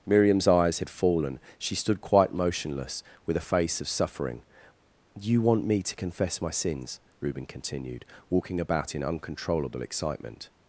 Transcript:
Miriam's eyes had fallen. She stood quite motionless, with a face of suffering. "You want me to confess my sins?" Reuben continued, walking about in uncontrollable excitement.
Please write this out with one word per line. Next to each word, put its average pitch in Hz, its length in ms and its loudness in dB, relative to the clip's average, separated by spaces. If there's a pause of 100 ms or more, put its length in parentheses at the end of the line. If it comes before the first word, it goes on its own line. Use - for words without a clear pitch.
Miriam's 101 420 6
eyes 87 320 6
had - 100 -6
fallen. 78 500 0 (200)
She - 160 -6
stood - 260 0
quite 98 320 4
motionless, 78 680 -4 (240)
with 82 100 0
a 78 100 -4
face 87 340 0
of 73 60 -6
suffering. 64 560 -2 (760)
"You 113 220 2
want 113 240 4
me 104 180 2
to - 120 -4
confess 92 460 -4
my 82 100 -2
sins?" 69 500 -4 (180)
Reuben 67 260 -6
continued, 65 600 -10 (240)
walking 90 320 0
about 80 340 -2
in 73 80 -4
uncontrollable 73 800 -4
excitement. - 680 -8 (180)